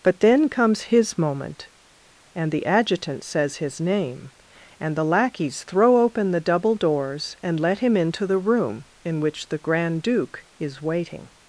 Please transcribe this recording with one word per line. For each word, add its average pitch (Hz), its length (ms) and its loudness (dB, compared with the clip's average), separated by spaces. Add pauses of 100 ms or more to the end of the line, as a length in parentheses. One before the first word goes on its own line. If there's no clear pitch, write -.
But 185 180 2
then 269 280 6
comes 220 360 2
his 233 340 2
moment, 151 520 -4 (640)
and 160 160 -2
the 151 140 -2
adjutant 180 580 0
says 147 320 -2
his 143 240 -6
name, 160 500 -4 (500)
and 156 160 -4
the 156 80 0
lackeys 175 600 0
throw 233 380 4
open 220 300 0
the 175 80 0
double 180 360 0
doors 147 680 -2
and 170 160 -2
let 175 220 0
him 240 160 2
into 170 300 0
the 190 120 2
room 185 460 0 (200)
in 160 160 -4
which 151 280 -4
the 156 100 -4
Grand 165 440 -2
Duke 220 440 -2 (120)
is 139 240 -8
waiting. 165 480 -6 (200)